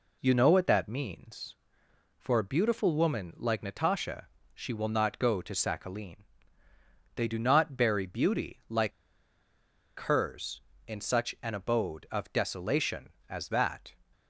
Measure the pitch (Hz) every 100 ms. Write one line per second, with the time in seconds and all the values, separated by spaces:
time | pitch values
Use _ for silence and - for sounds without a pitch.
0 | _ _ 131 123 131 185 - 104 92 123
1 | 120 - - - - - _ _ _ _
2 | _ _ - 120 95 143 220 226 - 151
3 | 160 120 87 - 117 113 101 - 165 196
4 | - - - _ _ - - 110 110 110
5 | 107 - 123 101 - 98 104 82 92 101
6 | 98 - - _ _ _ - - _ -
7 | _ - 120 113 120 147 156 127 117 104
8 | 95 107 165 202 87 - _ 113 110 _
9 | _ _ _ _ _ _ _ _ _ -
10 | - 147 85 - - - _ - - 107
11 | - 120 - - 120 104 107 120 95 78
12 | - 104 - 120 98 92 92 147 - 76
13 | 65 _ _ 92 - 113 120 - - _
14 | _ _